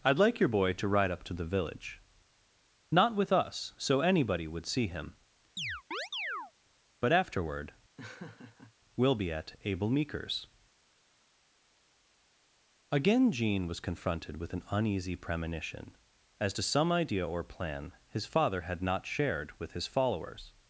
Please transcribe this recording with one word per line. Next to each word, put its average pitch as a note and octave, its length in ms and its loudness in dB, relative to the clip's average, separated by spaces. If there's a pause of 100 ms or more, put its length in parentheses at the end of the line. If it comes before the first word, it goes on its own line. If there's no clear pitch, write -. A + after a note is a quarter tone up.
I'd C#3 140 4
like A3+ 220 6
your E3+ 100 6
boy G2 260 4
to G2+ 140 -2
ride G2 240 4
up E2+ 140 -6
to - 80 -8
the F2 100 -4
village. E2+ 580 -4 (880)
Not G#3 260 4
with G3 180 2
us, - 440 0
so C3+ 220 2
anybody B2+ 480 4
would D#2+ 180 -6
see A#2+ 220 0
him. D#2 300 -8 (1800)
But B2 140 2
afterward. D#2+ 600 -2 (1200)
We'll C3 180 4
be F#2+ 180 -2
at D#2 300 -6
Abel G2+ 280 0
Meeker's." - 580 -4 (2500)
Again G#3 400 4
Jean G#2 380 2
was E2+ 120 -4
confronted E2 580 -4
with E2+ 160 -6
an C#3+ 180 -4
uneasy G2 420 0
premonition E2 840 -6 (440)
as G2+ 120 0
to - 100 -4
some D#3+ 320 2
idea A2+ 340 0
or E2+ 160 -2
plan D2 480 -8 (160)
his - 180 -4
father A2 360 0
had F2 200 -4
not F#2 240 -2
shared F2 540 -2
with E2 140 -8
his E2+ 120 -6
followers. - 680 -4 (160)